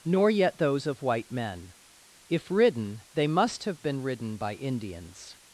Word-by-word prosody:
Nor 190 +5 +5
yet 195 -4 +3
those 140 -3 +1
of 145 -4 -3
white 115 -4 -1
men? 100 -7 -7 0.5
If 170 +1 -2
ridden, 115 - +3
they 150 -1 +3
must 190 +9 +2
have 195 -8 -5
been 140 -3 -2
ridden 115 -5 -5
by 105 0 -4
Indians? 95 -9 -8
130 Hz, 165 wpm, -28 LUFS, 110-165 Hz, 0.5 s, Nor